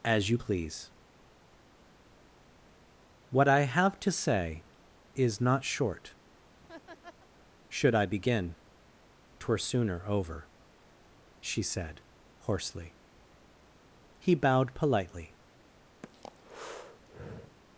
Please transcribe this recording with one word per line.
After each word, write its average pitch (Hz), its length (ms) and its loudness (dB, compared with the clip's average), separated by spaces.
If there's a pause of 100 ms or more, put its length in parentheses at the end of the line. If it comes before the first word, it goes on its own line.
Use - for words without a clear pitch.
As 110 280 2
you 117 80 4
please. 87 540 -4 (2500)
What 139 180 6
I 139 120 6
have 165 380 2
to 190 140 0
say 85 520 0 (480)
is 117 280 0
not 127 240 2
short. - 500 -4 (1500)
Should 127 240 2
I 104 140 4
begin?" 95 480 -2 (840)
"'Twere 107 180 -2
sooner 98 480 -2
over," 82 420 -4 (920)
she - 200 -4
said, 85 420 -6 (360)
hoarsely. - 560 -6 (1200)
He 175 200 4
bowed 131 380 2
politely. 98 640 -2 (2500)